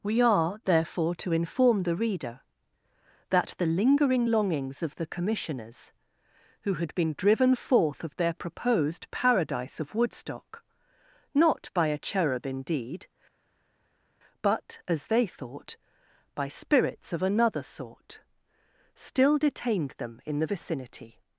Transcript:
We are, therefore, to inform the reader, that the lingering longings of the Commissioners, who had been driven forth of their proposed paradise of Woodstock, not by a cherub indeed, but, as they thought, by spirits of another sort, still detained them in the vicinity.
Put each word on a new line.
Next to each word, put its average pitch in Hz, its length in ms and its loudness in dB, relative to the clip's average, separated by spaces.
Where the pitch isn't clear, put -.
We 220 160 0
are, 208 460 2
therefore, 165 500 2
to - 160 -4
inform 196 520 2
the 175 120 0
reader, 170 440 -4
that - 300 2
the 175 80 0
lingering 254 580 2
longings 190 580 0
of 156 140 -4
the 160 100 -4
Commissioners, 156 840 -6
who 196 140 -2
had 156 200 -4
been 160 180 0
driven 220 400 4
forth 185 520 2
of - 100 -10
their 170 160 0
proposed 170 800 -2
paradise 151 680 0
of - 160 -6
Woodstock, - 720 -4
not 302 400 2
by 160 140 2
a 147 100 -2
cherub 143 480 -2
indeed, 135 600 -4
but, - 440 -2
as 165 200 -2
they 226 200 0
thought, - 520 -12
by 139 140 -4
spirits - 680 0
of 156 80 -2
another 202 400 2
sort, - 580 -12
still 285 440 2
detained 226 560 -2
them 117 320 -10
in 147 140 -2
the 156 60 2
vicinity. 135 760 -8